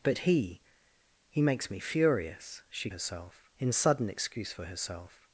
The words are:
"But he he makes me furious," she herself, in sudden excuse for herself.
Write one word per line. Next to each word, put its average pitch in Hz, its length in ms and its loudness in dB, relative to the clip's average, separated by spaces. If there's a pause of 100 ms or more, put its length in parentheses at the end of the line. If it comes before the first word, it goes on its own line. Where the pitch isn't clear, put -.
"But 131 160 2
he 123 420 2 (680)
he 151 120 0
makes 139 280 2
me 95 100 -8
furious," 123 920 0
she - 180 -6
herself, 87 580 -10 (120)
in 127 160 0
sudden 139 340 4
excuse - 440 -6
for - 160 -8
herself. 87 580 -10 (100)